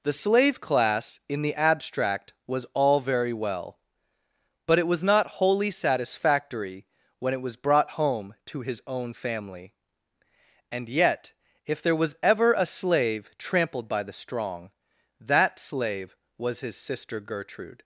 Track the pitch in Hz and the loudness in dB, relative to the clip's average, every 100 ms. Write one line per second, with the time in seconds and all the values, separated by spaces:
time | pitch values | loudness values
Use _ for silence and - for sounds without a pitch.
0 | 147 139 208 233 277 254 - 139 113 107 | -2 -2 4 6 4 0 0 4 4 2
1 | - - - 143 151 139 156 156 - - | -4 -14 -6 -2 -2 2 2 2 -2 -2
2 | 107 101 - _ - 127 127 139 139 143 | -2 -2 -8 _ -6 -6 -4 0 4 4
3 | 127 127 120 113 107 92 90 _ _ _ | 2 0 0 -2 -4 -4 -8 _ _ _
4 | _ _ _ _ _ _ - 165 170 170 | _ _ _ _ _ _ 2 2 4 0
5 | 185 208 - - 190 196 208 - 156 127 | 4 2 2 2 2 2 0 -2 0 0
6 | 120 - 160 143 _ 117 98 95 _ _ | -2 0 2 2 _ -8 -6 -10 _ _
7 | _ _ 127 131 127 113 143 147 147 - | _ _ -4 -2 -6 -4 4 4 4 0
8 | 151 117 98 101 - 143 120 117 - 131 | 0 0 -6 -14 -12 -8 -6 -8 -6 -6
9 | 120 117 123 113 101 90 92 _ _ _ | -6 -6 -6 -6 -8 -12 -16 _ _ _
10 | _ _ _ _ _ _ _ 123 117 139 | _ _ _ _ _ _ _ -10 -4 2
11 | 170 110 - _ _ _ - 151 175 160 | 2 2 -8 _ _ _ -6 -2 0 2
12 | 160 - 175 214 233 226 175 - 185 165 | 0 2 2 4 4 2 0 -2 0 2
13 | 117 110 - _ - 180 165 127 110 107 | 2 -2 -10 _ -2 0 0 -4 -4 -4
14 | 101 - - 123 104 87 90 _ _ _ | -4 -8 -6 -4 -4 -6 -14 _ _ _
15 | _ _ 113 143 180 - - 139 117 98 | _ _ 2 2 2 0 -4 -2 -2 -4
16 | 92 _ _ - 120 117 123 - - 131 | -8 _ _ -6 -6 -4 -6 -6 -4 -4
17 | - 110 101 104 98 - 85 90 | -6 -8 -6 -8 -8 -12 -14 -14